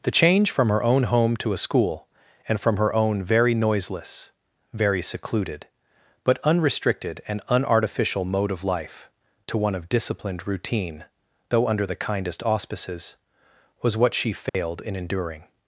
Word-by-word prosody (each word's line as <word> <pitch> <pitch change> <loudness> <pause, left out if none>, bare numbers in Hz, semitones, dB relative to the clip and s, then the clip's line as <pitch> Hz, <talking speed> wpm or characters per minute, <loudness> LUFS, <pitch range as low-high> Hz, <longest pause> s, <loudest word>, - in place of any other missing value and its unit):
The - - 0
change 190 +5 +6
from 130 -4 +2
her 105 +1 +2
own 125 +2 +3
home 115 -1 +2
to 110 -2 -2
a - - -3
school, - - +2 0.4
and 110 -2 -1
from 115 -2 +2
her 105 +1 +1
own 110 -2 +2
very 115 +5 +4
noiseless, 110 -4 -1 0.4
very 100 -5 +1
secluded, 105 +2 -2 0.6
but 130 - +3
unrestricted 155 -2 +1
and 105 -1 -4
unartificial 115 -5 +2
mode 95 +2 -1
of 90 0 -7
life 90 -5 -5 0.4
to 110 - -1
one 105 -2 0
of 85 -2 -8
disciplined 100 -6 0
routine 95 -4 -3 0.4
(though 120 +1 +3
under 105 -2 0
the - - -5
kindest 95 0 -4
auspices) 100 -5 0 0.7
was 115 -3 +2
what 120 0 +3
she - - +1
failed 85 0 -5
in 105 - -7
enduring. 90 -3 -6
105 Hz, 155 wpm, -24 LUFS, 95-115 Hz, 0.7 s, change